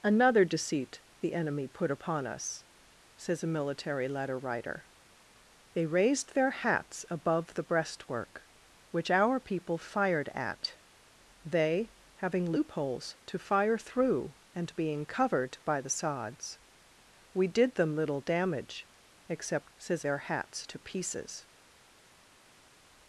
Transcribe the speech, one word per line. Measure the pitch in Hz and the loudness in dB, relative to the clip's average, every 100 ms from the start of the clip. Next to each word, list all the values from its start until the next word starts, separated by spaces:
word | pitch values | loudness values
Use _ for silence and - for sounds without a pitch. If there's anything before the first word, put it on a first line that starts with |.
"Another | 208 214 254 220 | 4 6 8 8
deceit | 175 156 - 151 123 - - - | 6 4 0 -2 -4 -10 -20 -6
the | 175 | -4
enemy | 165 156 143 131 | -2 -2 -2 -4
put | - 165 | -4 -2
upon | 143 - 160 | -2 -2 -2
us," | 123 - - - - - - - - | -4 -6 -8 -10 -14 -20 -20 -20 -20
says | - - 165 | -12 -4 -2
a | 165 | 0
military | 160 143 143 160 139 131 | -2 -2 -4 -4 -2 -2
letter | 139 135 131 | -2 -4 -4
writer: | 127 120 - - - - - - - - - - - | -4 -4 -4 -10 -12 -20 -20 -20 -20 -20 -20 -20 -6
"they | 180 | -2
raised | 160 170 214 277 - | 2 4 4 2 0
their | 277 262 | 2 2
hats | - 233 165 - - - | 2 0 0 -2 -14 -10
above | 165 170 165 165 | -4 0 0 0
the | - | -8
breastwork, | 160 165 156 - - 120 - - - - - - - | 0 0 0 -8 -6 -6 -6 -14 -20 -20 -20 -20 -6
which | 170 165 | -4 2
our | 180 220 262 | 4 6 2
people | - 180 - 165 | -2 -4 -2 -4
fired | - 208 196 165 135 | -2 0 2 2 0
at; | - 113 - - - - - - - - - | -4 -4 -4 -8 -10 -20 -20 -20 -20 -20 -16
they, | 156 165 156 170 226 - - | -2 2 2 2 -2 -10 -20
having | - 185 185 175 | -6 -2 0 2
loopholes | 196 311 - 139 120 - - - | 0 0 -2 -2 -4 -8 -14 -10
to | 185 | -10
fire | - 196 214 226 | 2 2 4 0
through, | - 247 262 151 147 - - | -2 0 2 2 -2 -12 -12
and | 175 170 | -6 -6
being | - 160 147 | -2 -2 -2
covered | 151 - 262 151 127 - | -6 0 2 2 -2 -4
by | - 147 | -2 -2
the | 127 | -2
sods, | - 160 139 110 147 - - - - - - - - - | -4 -2 -4 -6 -10 -14 -16 -20 -20 -20 -20 -20 -20 -6
we | 185 | -2
did | 185 220 254 | 2 4 4
them | - 160 | 4 2
little | 151 156 139 | 2 0 -2
damage, | - 170 190 139 - - - - - - - | 0 0 0 -2 -6 -14 -16 -20 -20 -20 -10
except | 165 - 151 - - | -8 -2 -4 -4 -20
says | - 170 | -6 -2
their | 147 143 | -2 -4
hats | - 151 - - | -2 -4 -4 -12
to | - - | -12 -16
pieces." | - 190 175 - - - - - - - - - - - - - - - - - - - | -8 -6 -6 -8 -10 -14 -18 -20 -20 -20 -20 -20 -20 -20 -20 -20 -20 -20 -20 -20 -20 -20